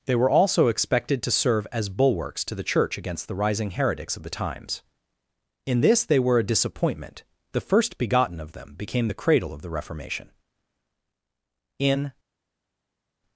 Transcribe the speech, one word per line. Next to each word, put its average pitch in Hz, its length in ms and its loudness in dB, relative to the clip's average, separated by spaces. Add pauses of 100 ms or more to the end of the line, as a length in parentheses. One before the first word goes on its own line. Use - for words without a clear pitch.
They 131 100 2
were 120 140 4
also 160 380 4
expected 123 560 0
to 123 80 -2
serve 110 400 0
as 110 180 -4
bulwarks 95 560 0
to 110 100 -8
the 95 80 -6
Church - 340 0
against 87 300 -6
the 98 80 -6
rising 104 360 0
heretics 90 460 -2
of - 60 -14
the - 60 -8
times. - 520 -6 (840)
In 127 160 2
this 220 220 4
they 143 160 4
were 123 200 4
a 113 40 2
disappointment; 110 800 -2 (280)
the - 100 0
first - 380 0
begotten 107 400 0
of 78 140 -10
them 67 200 -14
became 110 360 -2
the 104 60 -2
cradle 98 380 2
of 78 100 -10
the 87 80 -10
Reformation. 78 600 -8 (1500)
In 139 360 0 (1200)